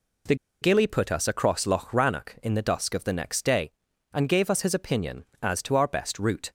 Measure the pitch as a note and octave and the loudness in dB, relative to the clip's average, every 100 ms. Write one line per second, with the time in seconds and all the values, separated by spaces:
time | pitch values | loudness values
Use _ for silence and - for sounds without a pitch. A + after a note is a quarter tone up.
0 | _ _ - C#3+ _ _ F3 G#3 G#3+ - | _ _ -2 -2 _ _ 2 4 4 0
1 | G2 E2 - - G#2+ F2+ G2 F#2 - A#2 | 0 0 -2 2 0 2 0 0 0 0
2 | C3+ D#2+ - - A2+ G#2+ A2 F2 - F#2+ | 0 -2 -10 -8 -2 0 0 -2 -2 -4
3 | - F2+ - - - A#2+ D#2 _ _ _ | -2 -4 -4 -2 0 0 -2 _ _ _
4 | _ D3 C#3 F3+ G3 F#3+ F#3+ F#3 - B2 | _ -2 2 2 2 0 0 -2 -2 -2
5 | D#2 B1 - _ G#2 F2+ - C3+ C#3+ - | -2 -8 -16 _ -2 -2 0 2 2 -2
6 | - - G2 F#2 - | -6 -2 -2 -2 -6